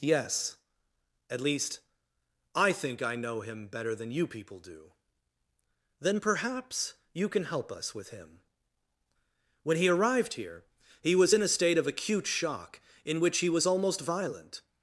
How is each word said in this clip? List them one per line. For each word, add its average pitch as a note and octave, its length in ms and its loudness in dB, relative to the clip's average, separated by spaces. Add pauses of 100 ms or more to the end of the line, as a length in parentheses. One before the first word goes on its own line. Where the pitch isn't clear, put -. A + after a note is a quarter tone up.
"Yes. - 560 0 (720)
At B2 120 -6
least, C#3+ 380 -2 (760)
I F#3 180 4
think C3 300 -4
I A#2 120 -2
know A#2 260 -4
him A2 260 -10
better A2+ 260 -4
than A2+ 160 -6
you D#3 160 0
people G2+ 340 -14
do." D#2+ 340 -18 (1040)
"Then G3+ 200 2
perhaps A#3 760 -2 (180)
you G3 160 -2
can F#3+ 140 0
help C#3+ 280 -4
us - 220 -8
with G2+ 160 -10
him. E2 320 -18 (1200)
When D#3+ 160 2
he F3+ 120 4
arrived A3 440 2
here, E2+ 320 -10 (380)
he E3 100 4
was F#3 220 8
in A3 100 6
a F#3 60 0
state E3+ 300 4
of C#3 100 2
acute G3+ 400 -2
shock B2+ 500 -4 (260)
in D#3 140 -2
which E3+ 200 2
he F3+ 100 2
was E3 180 2
almost F#3+ 340 2
violent. E3 640 -6 (200)